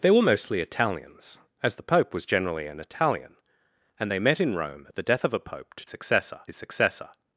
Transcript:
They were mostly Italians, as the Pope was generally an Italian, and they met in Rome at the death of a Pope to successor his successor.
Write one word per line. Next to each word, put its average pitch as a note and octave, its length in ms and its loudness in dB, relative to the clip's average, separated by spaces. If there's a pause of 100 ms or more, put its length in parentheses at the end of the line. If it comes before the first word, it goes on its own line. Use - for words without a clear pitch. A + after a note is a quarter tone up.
They F3+ 100 6
were A#3 120 8
mostly G#2+ 380 2
Italians, E2 760 -4 (240)
as A#2+ 140 0
the - 80 -18
Pope E3 280 2
was E2+ 140 -6
generally F2 400 0
an D2 140 -10
Italian, F#2 560 -4 (640)
and G#2 120 -2
they G2 80 0
met C3 220 2
in C3+ 160 0
Rome D2 320 -6
at - 80 -14
the F2+ 60 -6
death B2 240 0
of A#2+ 80 -2
a G2 60 -2
Pope - 340 -14
to - 140 -18
successor - 560 -2
his - 120 -14
successor. - 520 -2 (280)